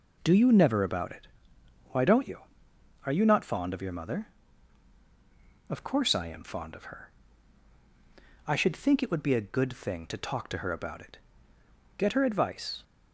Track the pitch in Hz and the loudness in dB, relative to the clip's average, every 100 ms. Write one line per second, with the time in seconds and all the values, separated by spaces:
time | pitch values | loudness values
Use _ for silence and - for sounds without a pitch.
0 | _ _ - 190 254 214 147 107 95 90 | _ _ 4 6 8 8 6 4 0 -2
1 | 90 - - - - - - - - 131 | -4 -10 -20 -20 -20 -20 -20 -20 -6 0
2 | 131 233 - 175 - - - _ - - | 4 4 2 -12 -16 -20 -20 _ -20 -10
3 | - 156 220 208 - 98 90 92 95 87 | -4 2 4 4 2 -4 -2 -4 -6 -8
4 | 82 165 220 _ _ - _ _ - - | -6 -6 -8 _ _ -20 _ _ -20 -20
5 | _ _ _ - - _ - 147 - 277 | _ _ _ -20 -20 _ -10 -8 -2 -2
6 | 254 95 85 80 82 90 80 80 - - | 0 -2 -4 -12 -10 -8 -8 -14 -16 -16
7 | - _ _ _ _ _ - - _ _ | -18 _ _ _ _ _ -20 -20 _ _
8 | - - - - - 147 180 - 277 285 | -20 -20 -20 -16 -4 0 0 0 0 2
9 | 240 165 143 123 104 127 131 123 - 87 | 0 -2 0 0 0 -2 -2 -2 -8 -8
10 | 82 107 - 123 - - 92 82 - - | -8 -10 -6 -6 -6 -6 -4 -6 -8 -12
11 | - - _ - - - _ _ _ - | -18 -20 _ -20 -20 -20 _ _ _ -4
12 | 196 262 262 196 104 - - - - _ | -2 2 0 0 -2 -4 -12 -12 -16 _
13 | _ | _